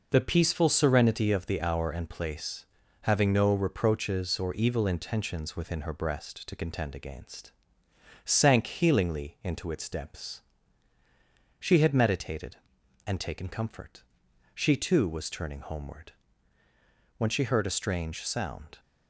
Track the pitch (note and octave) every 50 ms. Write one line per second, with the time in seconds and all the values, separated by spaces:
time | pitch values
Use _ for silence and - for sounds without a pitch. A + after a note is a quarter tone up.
0 | _ _ - B2+ - - - E3+ E3+ - - - E3+ D#3 - - - C3+ B2+ B2+
1 | A#2+ A2+ A2 - A2 G#2 G#2 F#2+ - - G2 E2+ E2+ E2+ E2 E2 E2 D#2+ D#2 E2+
2 | E2 - - - E2+ D#2+ D2+ D#2+ - - - - _ _ _ _ _ _ _ _
3 | - - G#2+ F#2+ G#2 G2+ G2 G2+ G2+ G2+ G2+ G2 G2 F#2 - - - A2 A2 -
4 | - - G2 F#2+ F#2 F2+ - - F#2+ F2+ - G2 A2+ A#2+ A#2+ A#2+ G#2+ G2 F2 E2
5 | - - A#2 A2 G2 - - D#2+ D#2 - - E2+ E2 - E2+ D#2+ D2 D#2+ D#2 -
6 | F2 D#2 D2+ D2 - - - - - - - - E2+ E2+ - - D#2+ C#2+ C2+ C#2
7 | - C#2 C2+ B1 - - - - - - _ _ _ _ _ _ _ _ _ _
8 | _ - - - _ - - - - C#3+ C3 A#2 - - - - E3+ E3 D3 G#2+
9 | F2+ E2+ D#2+ D2 C#2+ C#2+ - _ - F#2 D#2+ - - E2+ D#2 - - - - D#2
10 | C#2 - - - - - - - _ _ _ _ _ _ _ _ _ _ _ _
11 | _ _ _ _ _ _ _ _ _ _ _ _ - - F#3 D3+ D#3 D3 C#3 C3
12 | A#2 G#2+ F#2+ - - - E2 D2+ - C2 - _ _ _ _ _ _ _ _ _
13 | _ - F#2+ E2+ - - D#2 - F2+ F2+ - - A2+ A2+ - - - - _ -
14 | _ _ _ _ _ _ _ _ _ _ _ - - D#3 C#3+ B2 - - F#3 D#3
15 | G#2+ E2 D#2 D#2+ - - - - F2 D2+ C#2+ C#2+ - - E2+ D2+ C#2+ C2+ C#2 D2
16 | E2 - _ _ _ _ _ _ _ _ _ _ _ _ _ _ _ _ _ _
17 | _ _ _ _ A#2 A2 - - C#3 - C3 A2 F#2+ F#2 - - - G#2 F#2 F2
18 | E2 D#2+ D#2+ - - - - B2 G#2 D2 G#1+ - D#2 - - - _ _ _ _
19 | _